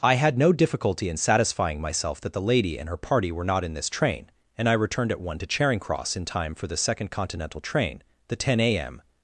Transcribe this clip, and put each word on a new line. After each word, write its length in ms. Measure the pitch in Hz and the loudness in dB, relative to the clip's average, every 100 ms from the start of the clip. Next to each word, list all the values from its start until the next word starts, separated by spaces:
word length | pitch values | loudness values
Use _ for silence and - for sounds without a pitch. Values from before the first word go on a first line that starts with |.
I 120 | 123 | 4
had 200 | 127 151 | 4 4
no 160 | 123 160 | 4 4
difficulty 580 | 165 160 127 104 90 95 | 6 2 2 0 0 -4
in 80 | 80 | -2
satisfying 640 | - 110 113 - 87 76 | 4 4 4 0 -2 -2
myself 400 | 80 - 82 71 | -4 -2 -4 -6
that 120 | 98 | -6
the 80 | 98 | -4
lady 380 | 98 127 92 69 | 2 2 2 -4
and 100 | 78 | -6
her 80 | 85 | -8
party 340 | - 135 90 | 0 0 0
were 120 | 82 | -2
not 200 | 90 92 | 0 0
in 120 | 87 | -2
this 120 | 76 - | -6 -6
train, 440 | - 147 71 - _ _ - | 0 0 -2 -10 _ _ -2
and 100 | 113 | 2
I 60 | |
returned 380 | 113 107 - 117 | 2 0 0 -2
at 100 | 90 | -2
one 160 | 87 80 | -4 -6
to 60 | 85 | -6
Charing 340 | - 143 107 | 0 2 0
Cross 360 | - 71 - 98 | -2 -4 -2 -6
in 80 | |
time 300 | 82 - 80 | -4 -2 -4
for 140 | 78 82 | -6 -6
the 100 | 80 | -2
second 340 | - 113 104 | -2 -2 -4
Continental 480 | - 92 85 78 78 | -4 -4 -4 -6 -8
train, 420 | - 151 92 - _ _ - | -4 0 0 -4 _ _ -8
the 100 | 117 | -2
ten 240 | - 117 | 2 4
A 160 | 117 98 | 4 2
M. 240 | 65 62 _ _ | -2 -12 _ _